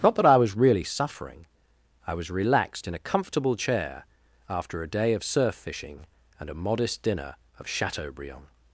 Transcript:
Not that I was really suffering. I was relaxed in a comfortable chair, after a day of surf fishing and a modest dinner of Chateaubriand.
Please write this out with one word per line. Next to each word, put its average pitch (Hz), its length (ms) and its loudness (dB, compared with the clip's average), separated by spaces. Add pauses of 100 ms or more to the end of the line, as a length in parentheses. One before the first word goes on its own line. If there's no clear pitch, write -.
Not 214 120 6
that 202 100 2
I 139 120 10
was 110 200 4
really 113 260 6
suffering. 76 600 -8 (600)
I 82 80 -4
was 85 160 -8
relaxed 101 560 0
in 87 80 -6
a 82 40 -8
comfortable 139 580 -2
chair, 78 500 -4 (420)
after 87 340 -4
a 82 60 -6
day 110 240 0
of 101 100 -2
surf 127 320 0
fishing 71 520 -12 (340)
and 76 80 -10
a 76 60 -10
modest 107 480 -2
dinner 76 340 -2 (220)
of - 100 -14
Chateaubriand. 71 800 -8 (280)